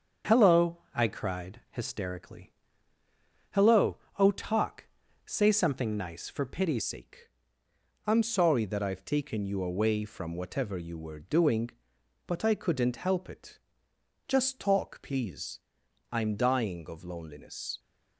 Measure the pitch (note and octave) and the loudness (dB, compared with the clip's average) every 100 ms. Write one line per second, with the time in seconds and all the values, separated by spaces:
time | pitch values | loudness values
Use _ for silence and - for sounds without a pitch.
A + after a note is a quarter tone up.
0 | _ _ - B3 G3+ E3+ E3+ E3+ _ B2+ | _ _ 2 6 8 8 4 -2 _ -2
1 | A#2 - G2+ F2+ F2+ G#2 _ - - - | -2 0 -4 -4 -8 -14 _ -8 -8 -4
2 | F#2 F2+ - F#2+ F#2+ _ _ _ _ _ | -6 -6 -10 -20 -20 _ _ _ _ _
3 | _ _ _ _ _ G3 G#3 A3+ A#2+ - | _ _ _ _ _ 4 6 6 4 -2
4 | _ - G3+ G3 - A3 D3 - _ _ | _ 2 2 2 -2 -2 -2 -6 _ _
5 | _ _ - - G#3 G#3 - C3+ A#2 G#2+ | _ _ -14 2 2 4 0 0 -2 -2
6 | F2 E2 - - C3+ - F3+ B2 - B1 | -6 -10 -10 -6 -6 -2 -2 -2 -4 -10
7 | - - - _ _ _ _ _ _ _ | -16 -20 -20 _ _ _ _ _ _ _
8 | - A3+ G#3+ - F3 C3 G#2 G2+ G2 F#2+ | 0 2 2 2 4 4 0 -2 -2 -4
9 | - D3 - A2 G2+ G2 F2+ F#2 A2 G#2+ | -2 -2 -2 -4 -2 -2 -2 0 2 0
10 | G#2 - E2+ E2+ F2+ C#3+ A2 F#2 E2+ E2+ | -4 -8 -6 -6 -4 -4 -4 -4 -6 -8
11 | D#2 D#2 D#2+ D#3 E3 A2+ A#2+ _ _ _ | -8 -12 -2 2 2 2 -2 _ _ _
12 | _ _ - F3 A3 G#3+ - B2 B2 A#2+ | _ _ -8 -2 0 0 -2 0 0 0
13 | F#3 F#3 F#3 - - - _ _ _ _ | -2 -2 -4 -16 -16 -20 _ _ _ _
14 | _ _ - C4+ B3+ - G3+ G3 - - | _ _ 0 0 0 -4 0 0 0 -14
15 | - C3+ A2 D2 - - _ _ _ _ | -6 -4 -4 -6 -14 -14 _ _ _ _
16 | _ A#2 G#2+ G#2 B2 B2+ G#2+ F2 E2 E2+ | _ -4 -2 0 2 2 0 -4 -10 -10
17 | F2+ F2 D#2+ D2 - - - - _ _ | -8 -8 -10 -14 -14 -14 -12 -14 _ _
18 | _ | _